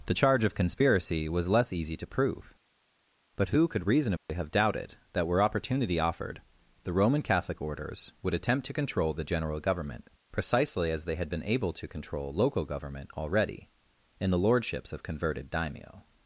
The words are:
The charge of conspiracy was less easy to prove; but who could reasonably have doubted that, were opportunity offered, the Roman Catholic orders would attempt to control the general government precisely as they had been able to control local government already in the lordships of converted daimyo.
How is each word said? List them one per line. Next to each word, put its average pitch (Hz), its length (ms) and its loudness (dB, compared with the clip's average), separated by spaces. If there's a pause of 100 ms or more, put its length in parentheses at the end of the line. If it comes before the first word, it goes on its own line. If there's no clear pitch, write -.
The 98 80 2
charge 135 280 4
of 104 120 2
conspiracy 90 720 2
was 85 180 0
less 113 240 2
easy 82 240 -4
to 85 120 -10
prove; - 480 -2 (800)
but 95 140 2
who 156 180 4
could 95 180 -2
reasonably 113 480 2
have 82 160 -4
doubted 101 480 0 (140)
that, 87 160 0
were 87 140 4
opportunity 107 580 0
offered, - 420 -2 (440)
the 90 80 -2
Roman 113 280 4
Catholic 90 400 0
orders - 520 -6 (100)
would 90 100 2
attempt 127 340 0
to - 60 -8
control 90 400 0
the 76 140 -4
general 78 320 0
government 76 480 -4 (240)
precisely 104 580 0
as 80 140 -2
they 82 120 -2
had 82 140 -4
been 80 140 -4
able 107 300 -2
to - 160 -10
control 71 440 -6
local 95 320 0
government 71 520 -8
already 78 540 -2 (500)
in 98 80 0
the 90 80 4
lordships 107 560 0
of 76 80 -10
converted 73 480 -4
daimyo. 80 540 -6 (240)